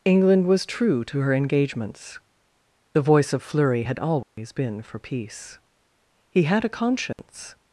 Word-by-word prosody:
England 190 -1 +5
was 190 0 +3
true 205 - 0
to 140 - -5
her 135 0 +1
engagements. 135 -5 -2 0.7
The 155 -3 +2
voice 150 -2 +5
of 135 - -2
Fleury 140 -7 +1
had 125 +2 -5
always 120 -7 -5
been 115 -6 -5
for 110 - -14
peace. 115 -1 -10 0.7
He 180 - +4
had 205 +8 +2
a 230 - 0
conscience. 240 +3 -5
140 Hz, 150 wpm, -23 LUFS, 125-185 Hz, 0.7 s, England